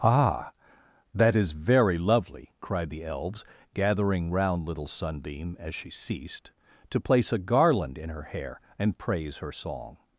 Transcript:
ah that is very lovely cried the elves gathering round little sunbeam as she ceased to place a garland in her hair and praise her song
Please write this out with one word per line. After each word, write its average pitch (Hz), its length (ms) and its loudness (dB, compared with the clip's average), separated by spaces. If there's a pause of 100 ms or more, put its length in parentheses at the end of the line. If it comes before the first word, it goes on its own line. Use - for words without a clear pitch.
ah 117 480 4 (600)
that 113 220 6
is 101 160 4
very 90 480 4
lovely 87 600 0
cried 85 300 -4
the 78 140 -8
elves 82 420 -6 (300)
gathering 98 560 2
round 90 340 2
little 76 220 -6
sunbeam 80 720 -6
as 80 160 -8
she - 160 -12
ceased - 600 -10 (380)
to 117 100 0
place 127 320 2
a 117 60 2
garland 101 640 2
in 78 100 -8
her 76 140 -8
hair 67 360 -8 (200)
and 101 180 0
praise 80 400 -4
her 76 140 -8
song 64 480 -10 (200)